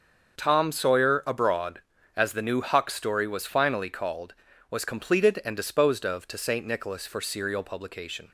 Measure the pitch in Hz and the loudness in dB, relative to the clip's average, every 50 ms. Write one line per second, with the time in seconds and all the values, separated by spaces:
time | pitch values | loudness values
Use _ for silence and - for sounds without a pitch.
0 | _ _ _ _ _ _ _ - - 147 151 156 160 160 147 - - 135 131 127 | _ _ _ _ _ _ _ -2 2 4 4 4 4 0 -2 2 4 4 6 6
1 | 131 135 139 143 - 139 127 120 120 107 90 85 87 87 87 - _ _ _ _ | 6 4 2 2 0 -4 -2 2 2 2 2 2 -2 -6 -10 -12 _ _ _ _
2 | _ _ _ 104 110 107 107 110 107 113 123 127 - - - 139 - - - - | _ _ _ 0 0 0 0 -4 -2 0 0 0 0 4 2 2 2 2 -8 -4
3 | - 113 104 104 104 107 104 95 - - - 135 139 143 127 104 95 92 - - | -2 -2 0 0 0 -2 -4 -6 -6 -2 0 2 2 2 0 -2 -6 -6 -6 -4
4 | 101 90 82 82 87 87 - _ _ _ - _ _ _ - 113 - - 120 107 | -4 -4 -4 -6 -10 -14 -18 _ _ _ -20 _ _ _ -6 -4 -4 -4 -6 -8
5 | - - 180 190 196 214 202 - - 117 107 104 - - - 151 147 147 131 113 | 0 2 4 6 6 4 4 2 -6 -6 -4 -4 -6 0 4 4 4 4 4 0
6 | - 95 90 90 - - - 104 - - 117 120 - 110 117 - - 107 95 92 | -2 -4 -4 -4 -6 -10 -10 -6 -2 -2 -2 -2 -2 -4 -4 -4 -4 -8 -8 -8
7 | - - - 107 - - - 104 98 101 101 101 95 - 98 90 98 95 - 95 | -10 -8 -8 -6 -6 -6 -4 -4 -2 -2 -2 -2 -4 -6 -10 -10 -10 -12 -12 -12
8 | 87 82 - - 82 - | -10 -10 -10 -12 -12 -16